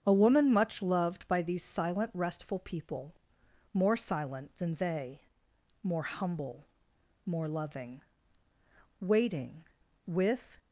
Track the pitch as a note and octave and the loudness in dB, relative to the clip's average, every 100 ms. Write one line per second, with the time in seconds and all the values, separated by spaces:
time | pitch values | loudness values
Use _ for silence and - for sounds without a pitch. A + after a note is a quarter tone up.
0 | - G3 G#3+ C#4+ C#4+ G#3 A3 - F#3 F3+ | 4 6 8 8 6 4 2 -2 0 2
1 | E3+ F#3+ - F3+ E3+ F3 - - E3+ F3+ | 2 -2 -2 -2 0 -4 -4 -2 -2 -2
2 | A3 F3+ F3 - - F#3+ - E3 - C3+ | -4 -4 -4 -6 -8 -8 -6 -8 -6 -10
3 | C#3+ - _ _ _ _ _ F#3+ F#3+ A3+ | -10 -20 _ _ _ _ _ 2 2 2
4 | - D#3+ C#3+ C3+ C#3+ - E3+ D#3+ F3+ D#3+ | -2 -4 -4 -8 -12 -6 -4 -2 -2 -2
5 | B2+ C#3 _ _ _ _ _ _ F#3 E3 | -6 -12 _ _ _ _ _ _ -4 -4
6 | - - F#3 E3+ C3+ C3 - _ _ _ | -4 -6 -4 -4 -8 -10 -20 _ _ _
7 | _ _ - E3 D#3 D#3 D3+ C#3 B2 C3 | _ _ -6 -4 -2 -4 -6 -8 -12 -14
8 | _ _ _ _ _ _ _ _ _ _ | _ _ _ _ _ _ _ _ _ _
9 | F3+ G#3+ A#3+ E3 A#2+ D#3 - _ _ _ | 2 2 2 -4 -8 -14 -20 _ _ _
10 | - E3+ F#3+ B3 - - _ | -4 0 2 0 -6 -20 _